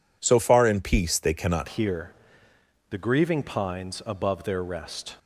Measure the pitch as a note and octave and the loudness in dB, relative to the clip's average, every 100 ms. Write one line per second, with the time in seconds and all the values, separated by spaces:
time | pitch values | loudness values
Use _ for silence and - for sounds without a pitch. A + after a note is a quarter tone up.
0 | _ _ - A#2+ - B2 A#2 G2+ - A2+ | _ _ 4 4 8 6 6 2 0 0
1 | E2+ - D#2+ D#2+ F2+ E2 C2+ - G#2+ E2+ | 0 -2 -2 -2 -2 -2 -4 -4 -2 -2
2 | D#2+ - _ _ _ _ _ _ _ G2+ | -8 -18 _ _ _ _ _ _ _ -8
3 | G#2+ C3+ E3+ D#3 - A2+ F#2+ F2+ F#2 - | 0 2 2 0 -2 -4 -4 -6 -10 -10
4 | - F#2+ G2+ F#2+ - F#2 F2+ E2 D#2 - | -10 -2 -2 -2 -4 -4 -4 -8 -10 -14
5 | - - | -14 -18